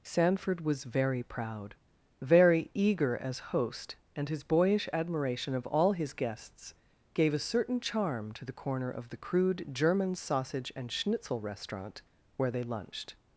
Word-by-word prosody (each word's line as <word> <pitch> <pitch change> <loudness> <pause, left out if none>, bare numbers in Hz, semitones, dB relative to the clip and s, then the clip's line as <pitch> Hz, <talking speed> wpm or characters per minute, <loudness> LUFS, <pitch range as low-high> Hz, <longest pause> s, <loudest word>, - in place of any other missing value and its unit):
Sanford 180 +1 +1
was 150 -3 -1
very 130 0 0
proud, 110 -4 -8 0.5
very 170 +3 +7
eager 200 -11 +2
as 130 -1 -7
host, - - -3 0.2
and 145 +1 -4
his 155 -2 -4
boyish 185 +6 +4
admiration 145 -6 -2
of 125 -1 -3
all 165 +7 +4
his 155 -8 -4
guests 115 -5 -7 0.4
gave 155 -2 +4
a 150 - 0
certain 240 - 0
charm 155 - -2
to 120 +4 -12
the 135 - -7
corner 130 -2 -4
of 120 - -11
the - - -9
crude 180 -2 0
German 180 +7 +2
sausage 135 -5 -3
and 125 -3 -8
schnitzel 205 - -1
restaurant 105 -1 -9 0.3
where 130 -2 0
they 125 0 -3
lunched. 115 -6 -8
145 Hz, 155 wpm, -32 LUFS, 125-175 Hz, 0.5 s, very